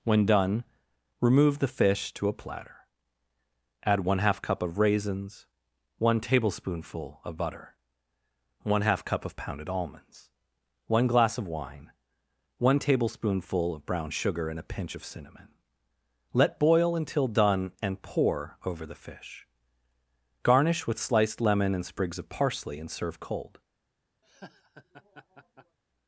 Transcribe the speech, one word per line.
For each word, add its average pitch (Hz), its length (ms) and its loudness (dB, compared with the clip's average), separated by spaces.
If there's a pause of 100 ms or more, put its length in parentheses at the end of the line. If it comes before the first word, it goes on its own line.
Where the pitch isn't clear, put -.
When 107 220 4
done, 101 380 2 (560)
remove 143 400 4
the 139 80 0
fish - 460 2
to - 140 -2
a 104 60 0
platter; - 540 -14 (960)
add 101 160 2
one 95 180 0
half 101 240 0
cup - 220 -2
of 87 160 -4
raisins, 104 680 0 (540)
one 117 200 2
tablespoonful 87 1040 -2
of 82 140 -8
butter, - 380 -6 (880)
one 104 180 2
half 104 240 0
cup - 200 -4
of 87 100 -8
pounded 76 340 -8
almonds, 87 640 -8 (560)
one 113 180 2
glass 117 320 2
of 104 100 -6
wine, 71 440 -10 (680)
one 135 220 4
tablespoonful 98 960 0
of 76 100 -16
brown 82 240 -2
sugar 82 400 -4
and 80 100 -6
a - 100 -14
pinch - 260 -6
of 78 100 -12
cinnamon. - 460 -18 (840)
Let 139 280 2
boil 170 360 4
until 147 320 -2
done 101 540 2
and 95 200 -4
pour 80 640 -2
over 82 220 -4
the 78 100 -12
fish. - 520 -18 (960)
Garnish 147 440 2
with 113 100 -2
sliced 110 440 2
lemon 101 320 2
and 90 100 -2
sprigs 87 340 -4
of 85 120 -12
parsley 78 500 -4
and 80 100 -10
serve - 300 -8
cold. - 400 -10 (2500)